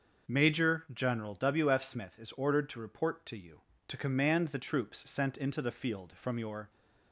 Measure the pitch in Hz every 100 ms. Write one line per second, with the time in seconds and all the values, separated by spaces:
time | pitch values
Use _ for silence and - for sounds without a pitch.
0 | _ _ - 127 156 156 160 165 - 120
1 | 127 117 107 101 135 151 151 131 - 120
2 | 95 - 113 - 139 147 143 120 110 -
3 | 160 165 - 110 85 78 _ _ - -
4 | 139 131 143 165 160 - - 147 104 -
5 | - - 139 - 135 151 123 - 131 98
6 | 90 - 127 117 110 107 104 _ _ _
7 | _